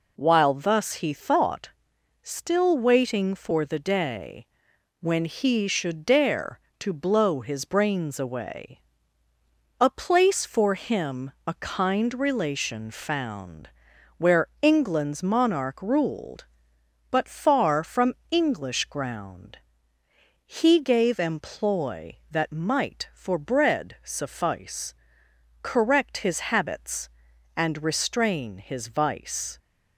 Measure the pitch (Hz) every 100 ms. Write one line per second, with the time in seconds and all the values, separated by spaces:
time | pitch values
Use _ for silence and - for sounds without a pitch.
0 | _ - 147 165 143 139 196 220 - -
1 | 160 147 - 320 98 - - _ _ _
2 | _ _ - - - 349 359 302 233 247
3 | 254 208 190 190 - 160 147 156 151 196
4 | 156 110 67 69 - _ _ _ _ _
5 | 165 165 165 - 269 233 196 - 180 160
6 | 156 277 269 117 - - _ _ 208 151
7 | 180 214 214 143 110 143 - 196 208 190
8 | 156 139 131 123 104 - - - _ _
9 | _ _ _ _ _ _ _ _ 254 -
10 | - 349 381 - - - 208 190 - 220
11 | 147 127 135 _ - 165 - - 185 196
12 | 233 247 277 254 156 139 - 113 110 -
13 | - 147 120 101 92 78 - _ _ _
14 | _ _ 175 175 - _ 302 311 226 156
15 | 147 147 185 226 247 160 131 - 190 285
16 | 240 113 - 64 - _ _ _ _ _
17 | _ 254 - - - 277 175 147 160 -
18 | 247 - _ 339 320 190 131 120 - 147
19 | 131 113 98 90 98 - _ _ _ _
20 | _ _ _ _ _ - 330 339 262 233
21 | 233 233 170 160 - - 208 196 135 82
22 | 80 - _ 156 151 156 175 269 147 -
23 | - _ - 170 147 262 294 117 85 -
24 | - - 143 - 170 113 - - - _
25 | _ _ _ _ _ _ - 254 220 277
26 | - - 196 165 - 220 156 82 - -
27 | - _ _ _ _ - 165 151 156 156
28 | - 240 226 170 117 92 - 131 113 151
29 | 151 98 - - - - _ _ _